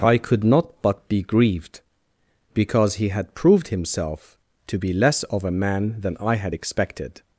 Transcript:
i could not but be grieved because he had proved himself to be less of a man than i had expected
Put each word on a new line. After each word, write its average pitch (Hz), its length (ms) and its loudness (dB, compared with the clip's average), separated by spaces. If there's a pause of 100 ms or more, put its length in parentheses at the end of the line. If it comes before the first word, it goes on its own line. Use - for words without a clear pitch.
i 117 160 4
could 113 260 0
not 135 380 2
but - 260 0
be 104 140 0
grieved 101 600 0 (720)
because 107 400 2
he 104 140 -2
had 95 260 -6
proved 185 340 4
himself 80 680 -6 (300)
to 101 120 -4
be 92 140 -2
less 123 320 2
of 95 200 -6
a 92 60 -2
man 98 500 -2
than 90 180 -4
i 110 160 -2
had 98 200 -4
expected - 680 -6 (180)